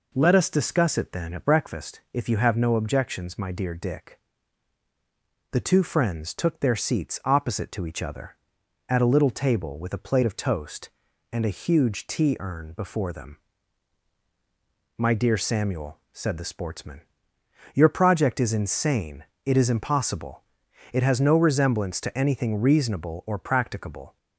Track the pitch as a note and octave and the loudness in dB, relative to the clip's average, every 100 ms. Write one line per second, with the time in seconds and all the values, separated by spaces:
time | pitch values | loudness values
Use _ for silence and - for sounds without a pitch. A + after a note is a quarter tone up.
0 | _ B2+ D#3 F#3 E3+ D3+ - - E3+ - | _ 2 4 4 4 -2 0 0 0 0
1 | F2+ F2+ E2 F2 - D#3 - D#2+ - - | -4 -6 -6 -4 2 2 2 -10 -10 -18
2 | _ B2 A#2 G#2+ A#2+ A2+ A#2+ A2+ A2 C3+ | _ -6 -2 2 2 2 2 2 2 -2
3 | B2+ - F2 - F#2+ F#2 F#2 E2+ F#2 D#2 | -2 -6 -8 -6 -6 -4 -6 -4 -6 -8
4 | - - _ _ _ _ _ _ _ _ | -12 -20 _ _ _ _ _ _ _ _
5 | _ _ _ _ _ B2 - F#3 F3 D#3+ | _ _ _ _ _ -4 2 2 2 0
6 | A2+ E2 D2+ - E3 - C3+ A2+ - A2 | 0 -2 -8 -2 -4 0 0 0 0 -2
7 | D#2 - B2+ C#3+ - - E2+ - E2+ - | -2 -6 0 0 0 -6 -6 -6 -6 -6
8 | D#2 D2 - _ _ _ _ _ - B2+ | -8 -8 -14 _ _ _ _ _ -2 2
9 | B2 C#3+ C#3+ - C3+ A2+ D2+ D2 F2 - | 4 4 2 2 0 0 -2 -8 -8 -8
10 | - C3 A#2+ - C#3 F2+ D2+ - - _ | 0 2 2 0 -2 -2 -4 -14 -18 _
11 | _ _ _ A#2+ A2 - - E3 B2 G#2 | _ _ _ -2 -2 -2 0 2 2 -2
12 | - - D3+ C3 F#2+ E2 D#2+ F2 G2 A2+ | -10 0 0 0 -6 -8 -10 -10 -6 -4
13 | F#2 D#2 C2+ D2 _ _ _ _ _ _ | -4 -6 -14 -18 _ _ _ _ _ _
14 | _ _ _ _ _ _ _ _ _ - | _ _ _ _ _ _ _ _ _ -2
15 | A#2 A2 A#2+ G#2+ - A2 G#2 E2 D2 - | 0 2 2 2 0 0 0 -4 -8 -12
16 | _ - A2 D#2+ E2 - E2 - - C#2 | _ -8 -6 -6 -8 -8 -8 -8 -14 -16
17 | _ _ _ _ _ _ - - D3 - | _ _ _ _ _ _ -6 4 4 6
18 | F#3 E3+ C#3+ - A#2 A2 G2+ - D#3 B2+ | 4 6 2 2 0 0 -2 -2 -2 -2
19 | D#2+ C#2+ - _ C3+ C3 B2 A2+ - C#3+ | -4 -12 -18 _ 0 2 4 0 0 -2
20 | - E2 C#2+ - _ _ _ _ - B2+ | -2 -6 -10 -14 _ _ _ _ -4 0
21 | C3 B2 C#3 E3 E3 C3+ C#3 A2 F#2+ - | 2 4 4 6 4 4 2 2 -2 -4
22 | - B2+ C#3 C3+ A#2 G#2 B2 D#3 A#2+ F#2+ | -6 -2 -2 0 -2 2 4 4 2 -4
23 | E2 E2 - G#2 - C3 A#2+ F2 - C#2+ | -6 -8 -6 -8 -2 -2 -2 -8 -10 -10
24 | C2+ _ _ | -14 _ _